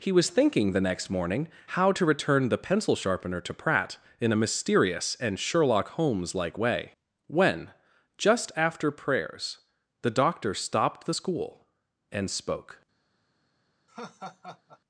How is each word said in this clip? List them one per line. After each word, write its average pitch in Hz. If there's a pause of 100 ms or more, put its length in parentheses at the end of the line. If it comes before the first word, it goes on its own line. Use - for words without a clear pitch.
He 196
was 175
thinking 196
the 92
next 92
morning 95 (200)
how 185
to 190
return 139
the -
pencil 190
sharpener 90
to -
Pratt - (200)
in 113
a 110
mysterious 107
and 98
Sherlock 123
Holmes 107
like 87
way, 107 (340)
when, 131 (440)
just 233
after 160
prayers, - (440)
the 123
Doctor 127
stopped -
the 165
school - (460)
and 101
spoke. - (2000)